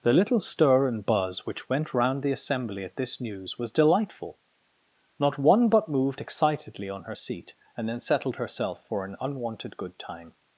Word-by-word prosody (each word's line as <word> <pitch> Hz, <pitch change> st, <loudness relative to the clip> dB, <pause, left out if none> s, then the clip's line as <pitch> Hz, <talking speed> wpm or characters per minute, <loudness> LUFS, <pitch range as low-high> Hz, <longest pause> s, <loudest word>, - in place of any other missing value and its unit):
The 120 Hz, -, +4 dB
little 210 Hz, -, +4 dB
stir 135 Hz, -8 st, +4 dB
and 110 Hz, -5 st, -4 dB
buzz 95 Hz, -4 st, +1 dB
which -, -, -8 dB
went 145 Hz, +4 st, -1 dB
round 130 Hz, +2 st, +1 dB
the 140 Hz, -, +1 dB
assembly 125 Hz, -8 st, -1 dB
at 95 Hz, 0 st, -11 dB
this 130 Hz, 0 st, -1 dB
news 100 Hz, -5 st, -7 dB
was 120 Hz, -1 st, -3 dB
delightful. 160 Hz, -, +2 dB, 0.8 s
Not 145 Hz, 0 st, +1 dB
one 205 Hz, +12 st, +6 dB
but 220 Hz, -4 st, +4 dB
moved 135 Hz, -2 st, 0 dB
excitedly 110 Hz, -10 st, 0 dB
on 95 Hz, -2 st, -8 dB
her -, -, -9 dB
seat, -, -, -3 dB, 0.2 s
and 115 Hz, -1 st, -4 dB
then 120 Hz, +1 st, -4 dB
settled -, -, -1 dB
herself -, -, -4 dB
for 100 Hz, -, -3 dB
an 95 Hz, +1 st, -10 dB
unwonted 125 Hz, -5 st, -6 dB
good -, -, -10 dB
time. 85 Hz, 0 st, -12 dB
130 Hz, 180 wpm, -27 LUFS, 105-145 Hz, 0.8 s, one